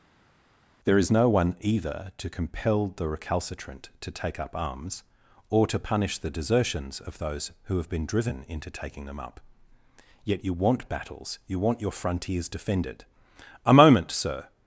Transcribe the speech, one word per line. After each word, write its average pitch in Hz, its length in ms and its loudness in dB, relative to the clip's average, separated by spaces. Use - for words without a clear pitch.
There 101 140 6
is 95 140 4
no 117 160 6
one 90 320 4
either 87 560 -2
to 90 140 -8
compel 104 580 -2
the 92 180 -6
recalcitrant - 840 -6
to 87 100 -10
take 82 300 -8
up 71 160 -8
arms, 76 480 -8
or 110 200 4
to 98 100 -4
punish 104 400 -2
the 80 120 -6
desertions 78 720 -2
of - 180 -14
those 76 340 -6
who 95 120 -2
have 82 120 -2
been 80 180 -2
driven 80 420 -2
into 78 220 -8
taking 71 340 -12
them 71 160 -10
up. 62 200 -14
Yet 101 200 -2
you 95 80 -2
want 101 360 0
battles, - 580 -10
you 92 120 -4
want 113 220 0
your 98 120 -2
frontiers 90 560 -4
defended. 87 560 -4
A 120 80 6
moment, 135 380 10
sir! - 380 -6